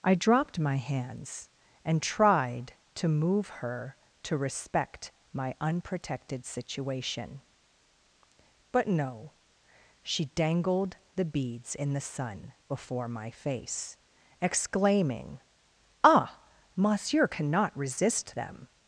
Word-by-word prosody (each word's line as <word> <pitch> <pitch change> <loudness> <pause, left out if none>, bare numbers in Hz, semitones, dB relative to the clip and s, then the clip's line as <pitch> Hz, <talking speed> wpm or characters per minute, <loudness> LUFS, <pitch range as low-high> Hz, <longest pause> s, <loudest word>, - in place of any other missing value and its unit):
I 190 +1 +7
dropped 235 - +4
my 140 -4 +1
hands, 130 -1 -6 0.4
and 160 -1 +2
tried 130 - +4 0.2
to 175 - -1
move 175 +6 +2
her 125 +2 -7 0.3
to 160 - -1
respect 140 -2 -3 0.2
my 130 -1 -4
unprotected 155 -5 -4
situation. 130 +1 -6 1.3
But 250 -3 +3
no, 145 - -2 0.7
she 155 -6 -1
dangled 175 +3 +1 0.2
the 190 - +2
beads 125 -7 -4
in 140 0 -2
the 140 - -2
sun 130 -2 -8
before 125 -3 -5
my 115 -1 -8
face, 125 0 -5 0.5
exclaiming, 190 - +2 0.6
"Ah, - - +9 0.4
monsieur 210 +10 +4
CANNOT 170 +6 +1
resist 140 - 0
them!" - - -8
145 Hz, 100 wpm, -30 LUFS, 130-185 Hz, 1.3 s, Ah